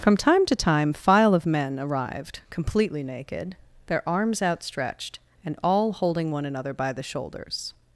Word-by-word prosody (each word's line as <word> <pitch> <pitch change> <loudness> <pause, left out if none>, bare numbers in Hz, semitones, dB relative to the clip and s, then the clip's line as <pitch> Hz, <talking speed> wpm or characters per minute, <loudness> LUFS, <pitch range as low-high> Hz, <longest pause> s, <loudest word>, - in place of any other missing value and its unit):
From 205 -1 +6
time 350 - +5
to 270 - +3
time 150 -7 +2
file 195 +5 +6
of 175 - 0
men 145 -4 -1
arrived, 135 -1 -5
completely 170 -3 -1
naked, 135 +8 -9 0.3
their 160 -2 -1
arms 210 +4 0
outstretched, 175 -3 -4 0.3
and 150 -2 -7
all 205 +5 +3
holding 170 -4 -1
one 145 -1 -3
another 140 -1 -6
by 135 0 -3
the 130 +1 -9
shoulders. - - -7
165 Hz, 160 wpm, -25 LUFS, 140-195 Hz, 0.3 s, From